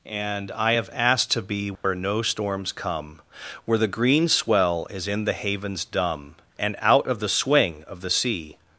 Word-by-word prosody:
And 105 -2 -5
I 115 +1 +2
have 115 -1 +1
asked 120 0 +3
to - - +3
be 100 +1 -4
Where 95 -1 -3
no 100 +4 -2
storms 100 -4 -2
come, 75 0 -7 0.4
Where 115 -1 +2
the 110 0 +2
green 135 - +3
swell 85 - +3
is 95 0 -6
in 105 +1 -2
the - - +1
havens 100 -2 -4
dumb, 70 -2 -4 0.2
And 105 0 -2
out 135 - +5
of 125 -5 -2
the 105 -2 -3
swing 95 - +3
of 90 - -13
the 90 0 -7
sea. 90 -8 0
100 Hz, 185 wpm, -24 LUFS, 95-110 Hz, 0.4 s, out